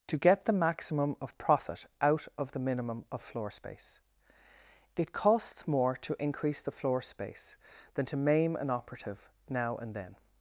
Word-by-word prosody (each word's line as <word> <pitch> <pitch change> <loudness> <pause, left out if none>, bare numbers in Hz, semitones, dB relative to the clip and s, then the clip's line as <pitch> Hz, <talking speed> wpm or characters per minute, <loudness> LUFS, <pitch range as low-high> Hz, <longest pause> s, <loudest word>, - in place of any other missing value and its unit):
"To 155 - 0
get 185 +7 +7
the 225 - +4
maximum 160 -5 +2
of - - -9
profit - - +2 0.2
out 150 +2 +4
of 140 -2 -3
the 140 - -5
minimum 125 -3 -2
of - - -6
floor 105 -3 -6
space. - - -9 1.0
It 170 -1 -1
costs 210 -4 +3
more 130 -3 +3
to 150 +3 -3
increase 145 0 0
the 140 - -3
floor 130 -3 -1
space - - -4 0.4
than 140 -2 0
to 140 - -1
maim 155 +3 +4
an 140 - -3
operative 110 -4 -6 0.2
now 120 -3 -1
and 115 -2 -9
then." 95 -3 -9
140 Hz, 165 wpm, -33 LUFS, 125-155 Hz, 1.0 s, get